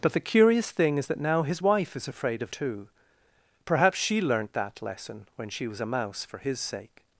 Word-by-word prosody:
But - - +2
the - - +2
curious 225 0 +5
thing 155 -5 +2
is 140 -2 -2
that - - -3
now 160 +2 +2
his 170 +3 -4
wife 195 -5 +2
is 130 - -7
afraid 115 -1 -4
of - - -7
too. 110 -9 -6 0.8
Perhaps 190 +2 +4
she 215 0 +1
learnt 110 - 0
that 100 +2 -5
lesson 100 +2 -10
when 115 - -10
she 120 +5 -6
was 105 -3 -9
a 115 - -3
mouse 115 -4 -4
for - - -12
his 135 -3 -4
sake. - - -8
135 Hz, 215 wpm, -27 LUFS, 110-180 Hz, 0.8 s, curious